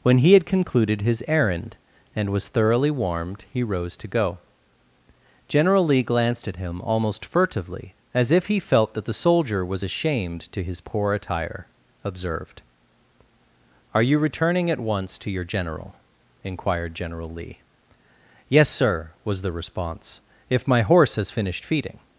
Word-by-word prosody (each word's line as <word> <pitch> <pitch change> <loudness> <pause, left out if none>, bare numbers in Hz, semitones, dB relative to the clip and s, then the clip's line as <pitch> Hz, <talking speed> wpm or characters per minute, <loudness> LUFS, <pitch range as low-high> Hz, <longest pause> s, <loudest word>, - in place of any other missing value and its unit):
When 125 +1 +6
he 165 +9 +7
had 190 -4 +8
concluded 120 - +1
his 115 +2 0
errand 120 - +1 0.4
and 105 -2 -2
was 100 -1 -2
thoroughly 120 +4 +3
warmed, 95 - -4
he 125 -2 -2
rose 90 -6 -4
to - - -11
go. 100 -4 -1 1.1
General 180 +5 +4
Lee 135 -5 +4
glanced 120 0 0
at 100 - -5
him 90 -1 -7
almost 110 -2 -1
furtively, 95 - -2 0.2
as 125 +2 +2
if 175 +1 +4
he 210 -1 +1
felt 110 - +2
that 110 - -6
the 115 - -3
soldier 155 - +2
was 95 +1 -4
ashamed 95 - -3
to 95 - -5
his 90 0 -7
poor 105 +3 -2
attire 85 -4 -5 0.3
observed. 90 -4 -7 1.3
"Are 110 - +5
you 140 +5 +4
returning 165 +4 +1
at 155 -6 -1
once 100 -5 -3
to - - -7
your 95 -2 -4
general?" 85 -3 -6 0.5
inquired 85 -3 -4
General 80 -1 -8
Lee. 85 +1 -12 0.9
"Yes, 150 +1 +7
sir," 85 - +1
was 100 -3 -2
the 95 -2 -3
response, 85 0 -7 0.3
"if 125 -1 0
my 125 -3 +4
horse 165 +2 +6
has 105 -2 -1
finished 95 -6 -4
feeding." 155 -4 -3
105 Hz, 155 wpm, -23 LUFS, 90-130 Hz, 1.3 s, had